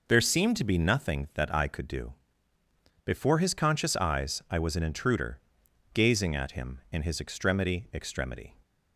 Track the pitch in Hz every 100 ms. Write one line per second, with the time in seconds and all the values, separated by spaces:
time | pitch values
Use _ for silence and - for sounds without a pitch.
0 | _ 117 - 165 214 233 110 87 82 131
1 | - 71 71 - 78 76 71 - 69 67
2 | 58 - _ _ _ _ _ _ _ _
3 | - 95 131 156 185 - 156 151 - -
4 | 87 69 71 - _ 85 82 82 80 76
5 | 127 104 60 62 _ _ _ _ _ -
6 | 113 107 92 71 67 - 62 64 - 85
7 | 80 76 67 - 95 95 90 90 113 80
8 | - - 65 60 57 - _ _ _